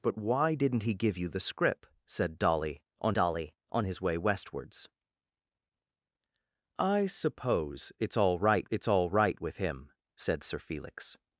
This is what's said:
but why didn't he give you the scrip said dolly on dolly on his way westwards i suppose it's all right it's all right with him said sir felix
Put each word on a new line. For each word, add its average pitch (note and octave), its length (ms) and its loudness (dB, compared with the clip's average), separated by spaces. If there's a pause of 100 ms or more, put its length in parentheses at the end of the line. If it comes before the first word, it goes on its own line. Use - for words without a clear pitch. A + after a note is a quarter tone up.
but G2+ 160 0
why C3 380 0
didn't B2+ 280 0
he A2 100 0
give G2 240 0
you F2 120 -2
the F#2 100 -4
scrip - 460 -2 (200)
said E2+ 340 -4
dolly D#2 440 0 (160)
on G#2 160 0
dolly E2+ 420 0 (140)
on A2+ 160 0
his F#2 160 -4
way E2+ 180 0
westwards F2+ 680 -4 (1900)
i G3+ 280 2
suppose F#2+ 920 -2
it's - 180 -2
all F#2 220 4
right G#2 300 4
it's - 180 -2
all F#2 220 4
right G#2 320 2
with D#2+ 160 -4
him C#2+ 360 -4 (220)
said D#2 280 -2
sir - 160 -6
felix - 580 -10 (220)